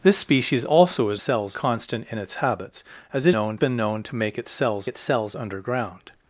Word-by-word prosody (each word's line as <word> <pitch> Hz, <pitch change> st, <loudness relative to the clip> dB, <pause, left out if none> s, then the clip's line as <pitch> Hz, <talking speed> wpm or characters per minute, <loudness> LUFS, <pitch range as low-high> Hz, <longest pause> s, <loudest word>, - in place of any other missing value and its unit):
This 195 Hz, +1 st, +7 dB
species 130 Hz, -5 st, +4 dB
also 175 Hz, -7 st, +4 dB
is 105 Hz, 0 st, -3 dB
cells 100 Hz, -1 st, 0 dB
constant 115 Hz, -2 st, -2 dB
in 115 Hz, -, -7 dB
its 100 Hz, -3 st, -5 dB
habits, -, -, -3 dB, 0.3 s
as 135 Hz, +4 st, 0 dB
it 180 Hz, -, +6 dB
known 110 Hz, -9 st, 0 dB
been 130 Hz, 0 st, 0 dB
known 110 Hz, -1 st, -3 dB
to 125 Hz, -, -8 dB
make 110 Hz, -1 st, -3 dB
its 120 Hz, -, -1 dB
cells 105 Hz, 0 st, 0 dB
its 125 Hz, -, -3 dB
cells 105 Hz, -3 st, -1 dB
underground. 105 Hz, -2 st, -7 dB
115 Hz, 200 wpm, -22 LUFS, 105-130 Hz, 0.3 s, This